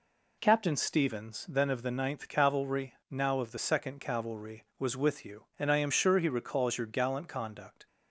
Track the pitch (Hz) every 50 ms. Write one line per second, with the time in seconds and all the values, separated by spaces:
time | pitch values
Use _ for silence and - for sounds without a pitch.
0 | _ _ _ _ _ _ _ _ - 208 220 226 - 180 151 - - - - 160
1 | 139 135 117 104 107 113 110 - - - 139 135 143 139 135 120 117 127 123 127
2 | 135 135 147 139 - - - 160 143 139 139 139 139 135 135 135 135 135 _ _
3 | _ _ 139 131 139 139 135 135 123 113 117 113 - - 160 143 - 139 139 139
4 | - - 127 117 113 117 113 107 107 110 110 110 _ _ _ _ 135 127 113 127
5 | 139 151 - - - 101 104 107 _ _ _ - 151 143 147 147 147 143 - -
6 | - 190 185 190 165 160 127 120 - - - 139 127 123 120 - 117 110 107 131
7 | 127 131 135 139 135 - - 131 113 110 107 101 98 101 _ _ - _ _ _
8 | _ _